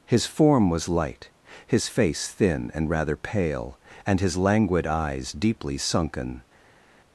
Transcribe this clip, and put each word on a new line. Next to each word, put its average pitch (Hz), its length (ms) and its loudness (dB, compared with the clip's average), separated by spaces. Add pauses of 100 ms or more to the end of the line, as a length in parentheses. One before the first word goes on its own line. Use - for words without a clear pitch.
His 120 180 2
form 139 460 4
was 82 180 -2
light, 80 400 -4 (380)
his - 200 0
face 87 400 0
thin 73 460 0
and 78 160 -2
rather 78 300 -2
pale, 69 600 -4 (280)
and 95 160 2
his 90 160 0
languid 92 480 2
eyes 76 480 -4
deeply 76 420 -2
sunken. 67 680 -4 (720)